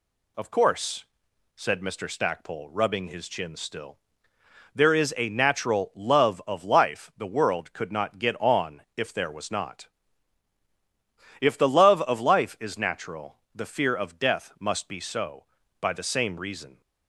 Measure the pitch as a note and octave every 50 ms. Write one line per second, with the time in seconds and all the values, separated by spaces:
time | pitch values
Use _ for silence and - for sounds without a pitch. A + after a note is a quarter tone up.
0 | _ _ _ _ _ _ _ A2 G#2+ - - A#3 A#3+ D3+ F#2+ - - - - -
1 | - _ _ _ _ _ _ _ _ _ _ - - A#2 G2+ F2+ F#2+ F#2+ - -
2 | F#2 E2 - - - F2 E2 - _ - E2+ D2 D2 D2 D#2 G2 A2 G#2 G2+ G2
3 | F#2 E2+ F2 F2 D#2+ - - - F#2 E2 D#2 - - - - D#2+ D2 C#2 - _
4 | _ _ _ _ _ _ _ _ _ _ _ - - _ _ B2 D3 D#3+ D#3+ D#3
5 | D#3 C3+ - - A#2+ A2 G#2 A#2 C3 C#3+ C#3 - - B2 A2 G2+ F#2+ - _ G2
6 | G2+ A#2 C#3 D3 C3 A2 F#2+ F2 - - G2+ E2+ E2+ G2 B2 D#3+ C3 D#2+ D2+ -
7 | - - _ _ A2 F#2 G2 C#3 D#3 A2+ F#2 E2+ E2 - _ - A#2 F2+ G2+ G#2+
8 | G2+ - - F#2+ A#2 A#2+ A2+ - G#2+ A#2+ B2 G2+ E2+ D#2 D2 D2 _ _ _ -
9 | A2+ - - G#2 F2+ D#2+ D2+ D#2 - - A2 G#2 F2+ B1+ A#1 - - _ _ _
10 | _ _ _ _ _ _ _ _ _ _ _ _ _ _ _ _ _ _ _ _
11 | _ _ _ _ _ - - - C3 C#3 - - D3 C3+ C3 D#3+ F#3+ G3+ G3+ D#3+
12 | D#3+ B2+ B2 A2 A#2 D3 F#3 F#3 B2+ - - _ A2+ G#2 F2+ G2+ A2 F#2 E2+ -
13 | - - E2 D#2 D2 C#2+ _ _ _ _ _ G#2+ G#2+ - - - C#3+ B2+ B2 G2+
14 | G2+ F2 E2+ E2+ C3 C3 G#2+ D#2+ - - _ _ G2 G#2 F#2+ - - _ G2+ F#2+
15 | - - - A#2 G2+ D2+ C#2+ C2 _ _ _ _ _ _ _ _ - F#2+ F2+ E2+
16 | F2 - - C3 B2 G#2 F2 E2 F2+ G2 F#2+ E2+ D2+ C2 C2 _ _ _ _ _
17 | _